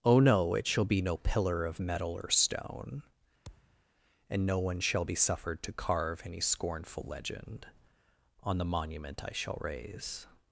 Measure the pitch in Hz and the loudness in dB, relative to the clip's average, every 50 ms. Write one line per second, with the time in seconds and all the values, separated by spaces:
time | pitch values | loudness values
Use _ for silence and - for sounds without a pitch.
0 | - 120 120 131 135 135 110 95 87 85 95 107 - - - - 104 101 107 95 | 8 8 8 10 10 10 8 8 6 4 2 0 0 0 0 0 2 4 2 2
1 | 92 92 85 - - - - 113 95 90 87 85 85 82 82 - 95 90 87 85 | 2 0 -2 2 2 2 2 4 2 2 2 0 0 -2 -2 -4 -2 -2 -2 -2
2 | 85 85 85 90 - - - - - - - - - - - - - - 127 143 | -2 -4 -4 -6 -2 2 2 4 4 2 0 -4 -6 -8 -8 -8 -8 -8 -8 -10
3 | - _ _ _ _ _ _ _ _ - - _ _ _ _ _ _ _ _ _ | -12 _ _ _ _ _ _ _ _ -20 -20 _ _ _ _ _ _ _ _ _
4 | _ _ _ _ _ _ 101 98 98 95 95 95 92 92 90 90 - - - 95 | _ _ _ _ _ _ -2 0 0 2 2 0 0 -2 -2 -2 -2 0 0 0
5 | 87 - 90 - - - 87 - - 87 82 - - - - - - - 90 82 | 0 -2 0 0 2 2 0 -2 -2 -6 -6 -6 -8 -10 -8 -6 -2 0 0 0
6 | 82 80 82 - - 98 90 - - - - - - 104 82 80 - - - - | 0 -2 -6 -6 -10 -12 -6 -4 -2 -2 -2 -2 -2 -4 -4 -6 -10 -10 -10 -10
7 | - - 73 69 - - - - - - 110 110 - - - - _ _ _ _ | -8 -8 -10 -8 -8 -8 -10 -10 -10 -12 -14 -14 -14 -18 -20 -20 _ _ _ _
8 | _ _ _ _ _ _ _ _ - 101 92 90 87 87 87 82 78 80 80 78 | _ _ _ _ _ _ _ _ -4 -2 0 0 0 0 0 -2 -2 -4 -8 -10
9 | 73 71 69 - - - - - - - - - - 78 73 64 - - - - | -10 -10 -10 -8 -10 -8 -6 -6 -6 -4 -6 -4 -4 -6 -6 -6 -8 -10 -12 -10
10 | - - - - - - - - _ _ | -10 -10 -10 -12 -14 -18 -20 -20 _ _